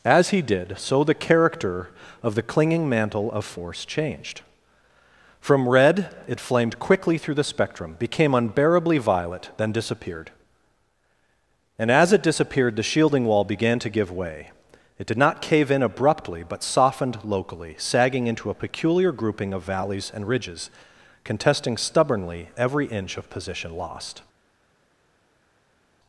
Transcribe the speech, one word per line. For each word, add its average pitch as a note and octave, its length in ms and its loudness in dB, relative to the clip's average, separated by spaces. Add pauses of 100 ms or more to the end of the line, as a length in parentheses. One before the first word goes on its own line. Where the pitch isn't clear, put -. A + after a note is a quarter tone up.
As D#3 260 6
he G3 120 2
did G2 360 -2
so - 260 0
the D3+ 100 2
character D#3 760 -2 (320)
of A2 120 -2
the A2+ 60 0
clinging D#3+ 480 0
mantle A2 420 -2
of G#2 140 -6
force - 400 -12
changed. - 560 -8 (960)
From C3+ 300 2
red D3+ 400 6 (180)
it B2 120 -6
flamed A#2+ 400 0
quickly F#3 380 2
through D3 180 -6
the C#3+ 80 0
spectrum, F2 540 -4
became C#3 380 2
unbearably D3+ 640 2
violet, F2+ 580 0
then A2 140 0
disappeared; G2+ 600 -6 (1500)
and A2+ 140 0
as E3 200 6
it F#3+ 120 4
disappeared C3+ 540 2
the A2 120 -2
shielding D3 360 4
wall G#2+ 180 4
began A2 340 0
to A#2 140 -4
give G2+ 200 0
way. E2+ 400 -8 (460)
It F#2+ 80 -10
did A2 140 -2
not D3 220 4
cave D3+ 280 2
in C#3 140 4
abruptly, G#2+ 640 0
but G2+ 140 -8
softened C3 600 2
locally, F2+ 540 -4
sagging B2+ 480 2
into A#2 240 -4
a - 140 -6
peculiar F3 500 0
grouping G#2 420 -4
of F2+ 120 -6
valleys F#2+ 500 -6
and G#2 140 -6
ridges A2 420 -6 (540)
contesting A#2+ 520 0
stubbornly F#2+ 800 -2
every C3 300 -2
inch G2+ 300 -6
of - 120 -14
position F2 460 -10
lost. - 480 -12 (1900)